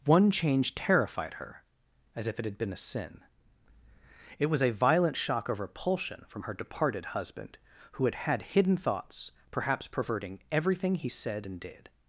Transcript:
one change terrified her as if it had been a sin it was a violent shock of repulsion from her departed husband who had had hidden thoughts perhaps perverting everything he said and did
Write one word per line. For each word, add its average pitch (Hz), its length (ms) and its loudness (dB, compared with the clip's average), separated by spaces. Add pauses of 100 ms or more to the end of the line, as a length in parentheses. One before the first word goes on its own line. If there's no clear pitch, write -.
one 190 260 8
change 135 420 2
terrified 107 640 0
her - 280 -14 (520)
as 113 120 -4
if 107 120 -4
it 113 60 -4
had 104 120 -4
been 101 160 -2
a 87 40 -6
sin - 440 -6 (1160)
it 143 80 2
was 151 160 2
a 127 80 4
violent 143 440 4
shock 120 340 -2
of 104 100 -2
repulsion - 680 -4
from - 160 -10
her 107 100 -8
departed 104 520 -2
husband - 520 -8 (360)
who 131 120 0
had 110 100 4
had 127 260 -2
hidden 190 360 4
thoughts - 540 -4 (200)
perhaps 131 360 -2
perverting 98 540 -4 (100)
everything 185 440 2
he 139 140 -2
said 107 360 -4
and 95 160 -8
did - 300 -14 (200)